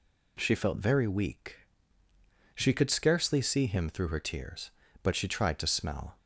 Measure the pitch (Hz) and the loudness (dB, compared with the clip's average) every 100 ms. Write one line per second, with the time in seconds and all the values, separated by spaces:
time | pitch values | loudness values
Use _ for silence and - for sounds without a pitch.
0 | _ _ _ - - 113 101 - 95 139 | _ _ _ -6 0 2 2 0 2 2
1 | 113 98 92 - - - _ _ _ _ | 2 0 -2 -4 -16 -20 _ _ _ _
2 | _ _ _ _ _ - 131 123 135 - | _ _ _ _ _ 0 0 2 2 4
3 | 156 165 - 143 123 139 131 92 80 - | 2 2 2 0 2 0 2 0 -2 -2
4 | 87 80 - 73 - - - _ _ - | -2 -2 -4 -8 -8 -12 -16 _ _ -2
5 | 95 - 92 - 95 78 - - 82 67 | -2 0 -4 0 0 0 -2 -2 -4 -6
6 | 64 - | -12 -14